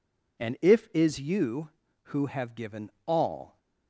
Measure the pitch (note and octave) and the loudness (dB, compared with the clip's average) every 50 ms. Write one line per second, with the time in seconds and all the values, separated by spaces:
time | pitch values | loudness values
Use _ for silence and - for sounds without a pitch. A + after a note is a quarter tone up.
0 | _ _ _ _ _ _ _ _ A#2 A2+ B2+ - - F3 A3 A3+ - - - D#3 | _ _ _ _ _ _ _ _ -8 -8 -6 2 6 6 6 6 4 -4 0 2
1 | E3 D#3+ C3 C3+ C3+ D3 F#3 G#3+ D#3+ A2+ A2 D3 D#3+ D3+ _ _ _ _ _ _ | 2 2 2 -4 -4 -4 0 0 0 -2 -2 -6 -8 -12 _ _ _ _ _ _
2 | _ - - C#3+ C#3+ B2+ - C#3 B2 A#2 A#2 A2+ A2+ G#2 A2 G#2+ G#2+ G2 _ _ | _ -6 -4 -4 -4 -2 -4 -8 -8 -8 -10 -12 -12 -10 -10 -12 -12 -12 _ _
3 | _ - E3 E3 C#3+ G2+ D#2+ C2+ C2 - _ _ _ _ _ _ _ | _ -2 0 0 0 -2 -4 -8 -14 -18 _ _ _ _ _ _ _